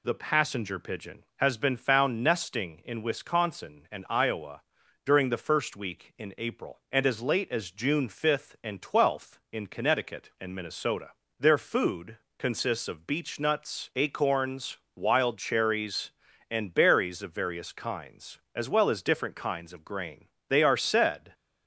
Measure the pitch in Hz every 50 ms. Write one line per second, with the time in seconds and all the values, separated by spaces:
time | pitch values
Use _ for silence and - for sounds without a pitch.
0 | _ 117 113 - - - 165 156 151 - - 123 110 95 98 90 _ - 95 87
1 | - 87 78 76 _ _ _ - 139 139 123 107 139 139 127 113 - - 135 139
2 | 139 135 120 113 120 151 175 170 - - - 120 98 85 78 - _ - 117 113
3 | 107 113 110 - - - - 170 175 170 - - 110 80 76 73 76 _ 107 98
4 | 92 - 117 120 135 131 104 85 76 71 71 73 _ _ _ _ _ _ _ _
5 | _ - 143 147 135 127 120 110 - - 151 151 131 - - 101 104 92 87 _
6 | - - _ - 110 98 - - 117 117 110 - 90 73 - _ _ _ - 135
7 | 131 135 117 107 117 131 165 190 196 - 123 113 107 - _ - 117 135 151 151
8 | 135 110 - - - 156 147 135 - - - _ - 110 101 95 - - - 220
9 | 220 117 73 76 - - - _ _ _ - 110 104 95 - - 120 143 156 110
10 | - - - 71 - - _ _ 95 92 92 95 87 82 - - - 120 110 87
11 | 73 71 - _ _ _ _ _ 127 151 156 135 - - - 247 254 139 98 85
12 | 87 101 113 - _ _ _ _ - 127 117 - - 127 117 110 - - 90 80
13 | 82 - 147 170 160 - - - 147 151 151 147 _ - - - - - _ 127
14 | 147 147 - - 151 139 139 135 131 131 131 135 - - - _ _ _ _ -
15 | 90 104 117 131 127 123 110 101 - - 120 113 113 110 107 107 107 104 98 -
16 | - - _ _ _ - _ _ _ _ 117 113 107 92 85 143 170 185 165 120
17 | 95 90 90 85 101 87 80 104 95 90 87 85 85 - - - - 117 104 82
18 | 73 67 50 - - - - _ _ _ _ - 117 127 165 220 208 151 113 95
19 | - - 156 - 131 107 90 - - 113 92 85 85 82 87 80 80 - 104 98
20 | 90 82 71 - - _ _ _ _ _ 131 147 156 143 131 - - - - 226
21 | 226 92 73 73 - - - _ _ _ _ _ _